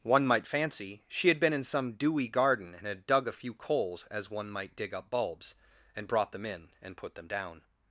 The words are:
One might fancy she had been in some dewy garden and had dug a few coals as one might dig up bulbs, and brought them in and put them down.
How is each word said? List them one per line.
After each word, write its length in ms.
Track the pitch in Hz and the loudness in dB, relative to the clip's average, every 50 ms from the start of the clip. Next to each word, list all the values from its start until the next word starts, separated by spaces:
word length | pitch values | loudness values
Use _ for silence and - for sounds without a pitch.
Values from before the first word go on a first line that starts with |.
| _ | _
One 220 | 113 127 139 139 | 6 6 6 8
might 220 | 127 120 110 - | 6 4 4 4
fancy 560 | - - 147 156 156 - - 104 95 101 104 _ | 0 -2 0 0 -2 -4 -6 -8 -10 -10 -14 _
she 200 | _ - - - | _ -6 2 4
had 120 | 175 165 147 | 4 4 6
been 140 | 170 160 151 | 4 2 2
in 100 | 139 127 | 0 -2
some 300 | - - 143 131 123 110 | 0 -2 0 0 -2 -2
dewy 340 | 104 143 151 160 147 127 | 0 0 2 2 2 -2
garden 460 | 113 - 123 131 139 131 107 92 87 87 | 0 2 2 4 4 4 2 -2 -12 -12
and 140 | 87 98 | -10 -8
had 180 | 104 101 95 95 | -8 -8 -6 _
dug 220 | - 135 135 131 | 2 2 4 4
a 40 | 117 | 0
few 220 | 104 - - 123 110 | -8 -6 -10 -10 -10
coals 520 | - - - 151 135 104 90 87 85 - | -10 -2 0 0 0 0 -2 -4 -8 -10
as 240 | - - 107 98 101 | -8 -8 -8 -8 -6
one 180 | 107 104 104 104 | -6 -6 -6 -6
might 260 | 101 98 98 95 _ | -6 -8 -8 -8 _
dig 180 | - 107 95 98 | -8 -8 -6 -6
up 160 | 92 92 _ | -10 -6 _
bulbs, 460 | - 123 113 92 82 - - - - _ _ _ _ _ _ _ _ | 0 0 0 0 -4 -10 -14 -16 -16 _ _ _ _ _ _ _ _
and 120 | 107 104 | -10 -4
brought 240 | 98 117 110 101 - | 0 2 2 2 0
them 140 | - 98 104 | -4 -8 -8
in 240 | 110 98 82 85 80 _ _ | -8 -8 -8 -12 -20 _ _
and 160 | - 95 92 | -14 -14 -12
put 180 | - - 85 _ | -10 -12 -12 _
them 120 | - 85 | -12 -10
down. 360 | 82 101 101 95 87 85 80 _ _ _ _ _ _ | -6 -6 -6 -6 -8 -12 -16 _ _ _ _ _ _